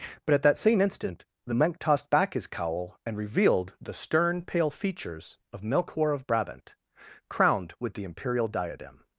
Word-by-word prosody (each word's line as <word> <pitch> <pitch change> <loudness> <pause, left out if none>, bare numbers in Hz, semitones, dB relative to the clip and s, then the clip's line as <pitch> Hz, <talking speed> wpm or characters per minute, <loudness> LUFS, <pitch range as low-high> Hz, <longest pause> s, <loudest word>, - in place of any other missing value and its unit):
But 150 - +4
at 140 -1 +5
that 145 - +7
same 220 -2 +5
instant 190 - -1 0.2
the 120 - -3
monk 155 +8 +2
tossed 145 -2 +1
back 150 +5 +4
his 115 -9 -2
cowl 85 +1 -5
and 110 -2 -4
revealed 105 -3 +2
the - - -9
stern, 170 +2 +1
pale 170 -3 0
features 165 - -6 0.2
of - - -11
Melchoir 155 +5 0
of 140 -2 -5
Brabant, 105 - -2 0.5
crowned 85 -3 +2
with 120 -4 -5
the 100 - -7
imperial 115 +6 -2
diadem. 90 -5 -7
130 Hz, 170 wpm, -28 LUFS, 100-155 Hz, 0.5 s, that